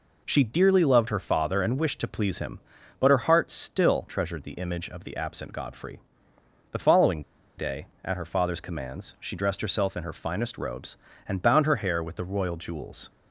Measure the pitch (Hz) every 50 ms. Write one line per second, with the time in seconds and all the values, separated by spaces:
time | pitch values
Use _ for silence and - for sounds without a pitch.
0 | _ _ _ _ _ - - 147 131 110 - 165 185 196 190 190 170 139 127 120
1 | 110 - 110 95 - - 87 80 78 80 92 98 92 104 127 135 160 147 - -
2 | - 104 - - 104 98 90 - - - - - _ _ - - - - _ _
3 | 127 135 143 123 - - 165 170 - - - - - - _ - 180 147 90 67
4 | - - - 101 87 80 85 78 - - - - 90 87 87 85 - - 90 87
5 | - - - - 80 78 - - - - - - 65 58 - - - 62 - -
6 | _ _ _ _ _ _ _ _ _ _ _ _ _ _ - 110 - 151 165 185
7 | 165 107 85 76 76 _ _ _ _ _ _ - 78 71 69 69 - - _ _
8 | - 92 92 90 82 - - 92 90 90 87 82 - - 85 76 67 64 65 85
9 | - - - _ - - - 85 101 98 95 - - 104 - 110 98 95 - 101
10 | 82 85 76 - - 82 87 98 117 113 - - 73 64 60 65 - - - _
11 | _ - - - _ - 98 92 - 117 127 156 143 156 147 107 101 92 85 85
12 | 82 82 80 - 90 90 98 101 95 90 85 80 - - 85 78 64 50 - -
13 | - - _ _ _ _